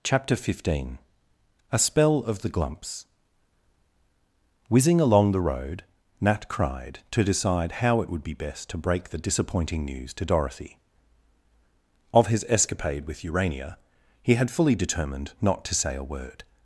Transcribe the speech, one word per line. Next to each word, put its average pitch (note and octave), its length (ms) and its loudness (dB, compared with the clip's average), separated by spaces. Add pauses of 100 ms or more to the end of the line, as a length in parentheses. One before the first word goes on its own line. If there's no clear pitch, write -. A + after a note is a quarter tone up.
CHAPTER C3+ 320 2
fifteen C#2 600 -4 (720)
A A#2 60 0
SPELL D3+ 460 2
OF A2 160 -4
THE - 100 -4
"GLUMPS" - 560 -6 (1600)
Whizzing C3 320 6
along G#2 320 6
the F#2 160 0
road C#2 360 -6 (360)
Nat G2+ 300 2
cried C2+ 520 -4 (100)
to A2+ 120 2
decide F2+ 600 0
how A#2+ 180 2
it - 80 -6
would E2 140 -6
be D#2 100 -8
best D2 380 -10
to F2+ 80 -6
break F2+ 300 -2
the D#2+ 100 -8
disappointing E2 680 -2
news C2 300 -10
to - 100 -6
Dorothy. D#2 540 -2 (1400)
Of A#2 120 8
his G#2+ 220 0
escapade D2+ 560 0
with D#2 180 -10
Urania D#2 540 -2 (460)
he B2 100 4
had A#2+ 160 2
fully D#3 240 2
determined D2 680 -4
not G2 260 0
to - 100 -4
say C2+ 200 -2
a C2+ 140 -10
word. C2 360 -12 (200)